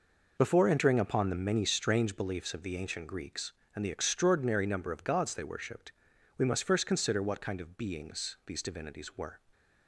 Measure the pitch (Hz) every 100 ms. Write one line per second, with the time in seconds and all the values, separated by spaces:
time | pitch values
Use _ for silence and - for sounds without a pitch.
0 | _ _ _ - 131 175 202 147 139 127
1 | 101 113 95 87 95 110 95 - - 113
2 | 110 98 95 92 - 85 92 90 95 -
3 | 78 95 71 - - _ _ - 101 78
4 | - - 180 175 123 107 98 98 87 80
5 | - 170 - - 78 87 - - - _
6 | _ _ _ - 131 127 - 180 - 185
7 | - 101 101 101 - 95 82 92 107 80
8 | 78 85 - - - 80 - 85 78 73
9 | 76 - 78 - _ _ _ _